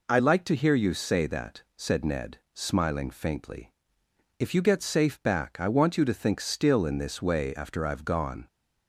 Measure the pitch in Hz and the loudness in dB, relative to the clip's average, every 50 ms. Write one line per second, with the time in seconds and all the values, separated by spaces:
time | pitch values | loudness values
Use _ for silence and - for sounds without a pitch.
0 | _ - 120 127 123 143 170 185 - - 165 113 147 156 147 127 107 92 80 - | _ 2 2 4 6 4 2 2 2 0 0 2 4 4 4 4 2 2 0 -2
1 | - - 98 87 80 73 76 64 58 53 _ - _ _ _ - - - 92 67 | -2 0 0 0 2 0 -2 -6 -6 -8 _ -20 _ _ _ -12 -2 -2 -2 0
2 | 65 78 71 65 58 53 - _ _ _ _ - - - - 95 85 78 73 71 | 0 -2 -2 -4 -6 -10 -14 _ _ _ _ -10 -6 0 0 2 2 0 -2 -4
3 | 69 64 - - - 82 76 - - - - 69 - _ _ _ _ _ _ _ | -6 -6 -8 -6 -4 -4 -4 -4 -8 -12 -14 -14 -16 _ _ _ _ _ _ _
4 | _ _ _ _ _ _ _ _ 120 - - 180 180 214 196 185 - - - 170 | _ _ _ _ _ _ _ _ -6 0 0 2 4 4 2 2 -2 -2 0 2
5 | 156 147 - _ _ 117 95 82 67 - _ - 87 101 113 139 151 175 - 175 | 2 2 -2 _ _ 0 0 0 -2 -6 _ -4 -4 0 2 4 2 2 2 2
6 | 151 127 107 - - 110 95 - - - - - - 147 139 110 87 73 69 69 | 0 0 0 0 0 0 0 0 -4 -8 -4 2 2 4 4 4 2 0 0 -2
7 | 71 71 - - - 87 85 78 69 67 71 71 73 - - 87 78 76 73 67 | -4 -4 -6 -4 -2 0 0 0 0 -2 -6 -8 -10 -8 -6 -4 -4 -4 -4 -4
8 | 73 - 85 82 78 67 64 - 60 _ _ _ _ _ _ _ _ | -4 -2 -2 0 -2 -4 -6 -10 -14 _ _ _ _ _ _ _ _